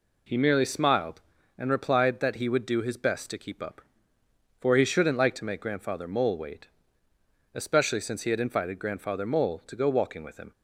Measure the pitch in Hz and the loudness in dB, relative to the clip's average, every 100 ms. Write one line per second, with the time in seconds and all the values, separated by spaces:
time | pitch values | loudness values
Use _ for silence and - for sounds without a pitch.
0 | _ _ - 123 147 143 131 - 147 120 | _ _ -6 0 2 4 2 2 2 2
1 | 82 - _ _ _ - 127 135 - 127 | 0 -12 _ _ _ -8 -2 -2 2 4
2 | 127 123 131 113 120 123 110 117 117 120 | 4 2 -4 -2 0 0 0 -2 -2 -2
3 | 123 92 - 107 - 98 80 - _ _ | -2 -2 -8 -10 -10 -10 -12 -12 _ _
4 | _ _ _ _ _ _ 127 127 131 - | _ _ _ _ _ _ 4 4 6 4
5 | 165 123 131 - 107 98 113 101 - 90 | 2 2 0 0 -8 -6 -6 -8 -6 -8
6 | 87 104 123 85 76 - - _ _ _ | -4 -2 0 -2 -8 -12 -20 _ _ _
7 | _ _ _ _ _ 123 - 156 - 113 | _ _ _ _ _ -12 2 2 2 -2
8 | - 107 117 110 123 110 90 95 107 98 | -4 -4 0 0 2 0 -2 -6 -6 -6
9 | 107 98 101 156 113 82 - 104 139 131 | -6 -6 -2 0 0 -2 -12 -2 0 2
10 | 101 85 76 - 80 _ | 0 -6 -14 -16 -18 _